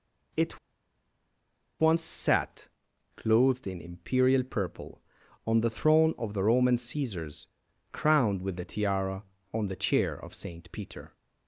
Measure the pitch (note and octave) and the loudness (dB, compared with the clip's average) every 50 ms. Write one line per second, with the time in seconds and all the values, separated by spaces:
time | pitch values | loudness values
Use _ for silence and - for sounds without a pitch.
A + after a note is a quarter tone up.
0 | _ _ _ _ _ _ _ - E3 E3 - - _ _ _ _ _ _ _ _ | _ _ _ _ _ _ _ -2 -2 -2 -4 -18 _ _ _ _ _ _ _ _
1 | _ _ _ _ _ _ _ _ _ _ _ _ _ _ _ _ D#3 D#3+ E3 E3 | _ _ _ _ _ _ _ _ _ _ _ _ _ _ _ _ 2 4 4 2
2 | - - - - - D#3+ B2+ E2+ C#2+ - _ - - _ _ _ _ _ _ _ | 0 -4 -4 -2 2 2 2 2 0 -4 _ -20 -20 _ _ _ _ _ _ _
3 | _ _ _ - - A2+ A2 A2+ C3 C3+ B2+ - - G2 F#2 E2+ E2+ F2 F2 - | _ _ _ -6 0 2 4 4 4 2 2 0 -4 -8 -6 -6 -8 -10 -12 -12
4 | _ - C3 B2+ B2+ C3 C3 C3 B2+ C3 - G#2+ F#2+ F2+ - - D2+ D2 - _ | _ -2 0 2 4 4 4 2 0 -2 -2 -2 -2 -2 -4 -10 -12 -12 -12 _
5 | _ _ _ _ _ _ - _ _ A2+ A2+ A2+ G#2+ - - - - D#3 D#3 D#3+ | _ _ _ _ _ _ -20 _ _ 2 2 2 2 0 -4 0 2 4 4 6
6 | D#3+ D#3+ - - A#2+ G#2 G#2 G2+ F#2+ G#2+ A#2+ B2+ B2+ B2+ B2 A#2 - - - D3 | 4 2 0 -2 -6 -4 -2 0 2 4 4 4 4 4 2 2 0 -4 -2 -2
7 | C#3 A#2 G2 F2 D#2+ D2+ C#2+ - - _ _ _ _ _ _ _ _ _ - - | -4 -2 -4 -6 -6 -6 -8 -10 -14 _ _ _ _ _ _ _ _ _ -14 -2
8 | - D3+ D#3 D3 B2 G#2+ G2+ F#2 F#2 F#2+ F2 F2 F2 - - G#2+ G#2 G2+ G2 G2 | 0 2 4 4 4 2 0 0 -2 -4 -4 -4 -8 -6 -4 -2 0 0 0 0
9 | F#2+ F#2+ F#2+ F#2+ - _ _ _ _ _ - A2+ G#2+ F#2+ F#2+ - - - C#3+ B2+ | -2 -2 -4 -6 -8 _ _ _ _ _ -4 -4 -2 -2 -4 -4 -2 0 0 2
10 | G2 E2 D2 - - E2+ - - - F#2+ E2+ E2 - - - - G2 - - - | 0 0 -4 -6 -10 -10 -10 -8 -10 -8 -10 -10 -14 -10 -8 -8 -8 -8 -10 -14
11 | C#2+ - _ _ _ _ _ _ _ | -14 -14 _ _ _ _ _ _ _